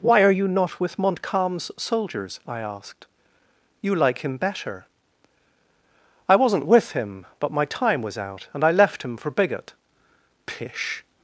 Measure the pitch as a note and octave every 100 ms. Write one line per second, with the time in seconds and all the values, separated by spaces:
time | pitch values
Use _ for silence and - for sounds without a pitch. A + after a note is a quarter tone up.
0 | A3 A3+ G3 F#3+ G3 F#3 F3+ - F3+ -
1 | F#3+ F#3 - G3 F#3 F3 - - - A3+
2 | G#3 G#2+ F#2+ - - A#2 G#2+ G2+ - -
3 | - _ _ _ _ _ _ _ G3 F3+
4 | C#3 B2 D3 C3 F#3+ F#3+ - F#2+ - _
5 | _ _ _ _ _ _ _ _ _ _
6 | _ _ - G3 B3+ F#3+ C#3 A3+ - C3+
7 | G#2+ F#2+ F2+ _ D3 D3 D3 - B3 D3+
8 | A2 A2 G2 G2 - C#3 D#3+ F3+ G3+ -
9 | C3+ A#2 D3+ C#3+ F#3 A2 - _ _ _
10 | _ _ _ _ - - A2+ - - -
11 | _ _